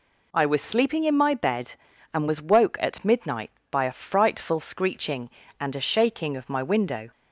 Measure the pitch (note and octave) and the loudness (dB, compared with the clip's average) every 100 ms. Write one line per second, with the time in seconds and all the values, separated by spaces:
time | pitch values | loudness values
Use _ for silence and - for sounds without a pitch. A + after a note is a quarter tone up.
0 | _ _ _ D#3+ D3+ D3+ - A3+ C4+ D#4+ | _ _ _ 0 2 2 2 2 2 2
1 | D#4 D4 D4 C#4 C3+ B2 B2 - _ _ | 2 2 2 2 0 -2 -8 -14 _ _
2 | _ D#3+ D3+ D3+ D3+ G#3+ A3+ - G2 - | _ -2 0 -2 4 4 6 0 -6 -2
3 | G3 A#3+ - A#2 - _ _ C#3 C3 - | 0 0 0 -6 -8 _ _ -2 -2 -4
4 | - G3 G#3+ - - E3 - - F#3 - | -2 2 2 0 -4 -4 -4 -4 -4 -2
5 | - C3 A#2+ - - _ C#3 C3+ - A3 | -6 -6 -8 -16 -20 _ -6 -4 -2 2
6 | A3+ - D#3 C3+ - C3+ C3 G#3+ F#3 A#2 | 2 0 -6 -6 -4 -4 0 0 0 -4
7 | A2+ _ _ | -10 _ _